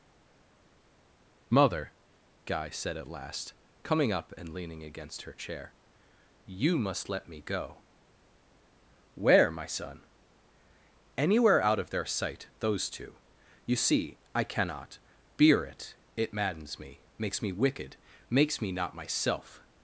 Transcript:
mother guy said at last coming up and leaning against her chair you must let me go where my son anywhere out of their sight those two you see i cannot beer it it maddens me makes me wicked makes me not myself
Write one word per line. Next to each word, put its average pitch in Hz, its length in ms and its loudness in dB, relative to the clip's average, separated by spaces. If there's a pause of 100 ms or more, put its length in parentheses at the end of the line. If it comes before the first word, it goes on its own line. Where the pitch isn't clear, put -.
(1500)
mother 117 440 4 (520)
guy 80 240 -2
said 82 260 -6
at 71 120 -8
last 71 480 -12 (260)
coming 147 320 2
up 85 240 -4
and 82 160 -10
leaning 82 300 -8
against 78 400 -12
her 71 100 -14
chair - 400 -10 (720)
you 120 320 0
must 101 320 -2
let 95 180 -4
me 78 140 -12
go 87 400 -6 (1300)
where 120 340 6
my 80 160 -6
son 73 400 -10 (1120)
anywhere 190 440 6
out 107 180 4
of 92 100 -4
their 87 160 -2
sight - 440 -6 (100)
those 107 280 0
two - 300 -12 (480)
you 120 100 2
see 101 440 0 (160)
i 120 80 2
cannot 85 560 -4 (380)
beer 135 280 6
it - 320 -14 (180)
it - 180 -2
maddens 90 440 -4
me 71 240 -14 (160)
makes 110 240 -4
me 104 100 0
wicked 95 460 -2 (320)
makes 147 320 2
me 98 100 0
not 90 220 -2
myself - 680 -4 (200)